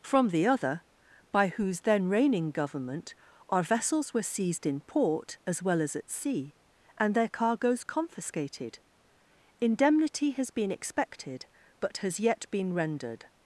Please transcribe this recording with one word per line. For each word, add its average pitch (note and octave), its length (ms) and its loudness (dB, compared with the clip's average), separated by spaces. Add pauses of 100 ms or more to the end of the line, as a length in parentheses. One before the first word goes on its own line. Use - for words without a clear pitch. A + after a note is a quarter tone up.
From C4 280 4
the E3+ 160 4
other, E3+ 380 0 (480)
by G3+ 160 4
whose F#3+ 340 -2
then G3+ 280 2
reigning G3+ 420 2
Government C#3+ 640 -6 (340)
our F#3 140 2
vessels A3+ 500 0
were A3 100 0
seized F3+ 420 -2
in C#3+ 160 -2
port - 640 -2
as F3 160 -4
well F3+ 200 2
as D3+ 140 -4
at - 140 -8
sea D3 460 -6 (420)
and G#3 180 0
their A3+ 140 2
cargoes A#3 540 0
confiscated, D#3 960 -6 (800)
indemnity D4 720 4
has B3+ 200 -4
been G#3 200 -2
expected, - 720 -6 (340)
but - 180 -4
has F#3+ 220 -4
yet A3+ 320 0
been F#3+ 220 -2
rendered. D3+ 520 -4 (200)